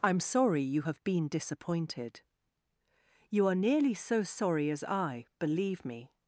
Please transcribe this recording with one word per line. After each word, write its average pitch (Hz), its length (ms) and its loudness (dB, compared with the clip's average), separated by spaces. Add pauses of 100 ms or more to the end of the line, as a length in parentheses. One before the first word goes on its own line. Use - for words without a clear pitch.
"I'm 185 160 4
sorry 208 420 2
you 139 220 0
have 151 240 -4
been 170 240 0
disappointed." 156 920 -4 (1080)
"You 202 160 4
are 185 80 4
nearly 247 400 2
so 220 280 -2
sorry 160 480 0
as 147 140 -4
I, 156 400 -4 (140)
believe 180 460 -2
me." 120 280 -10 (140)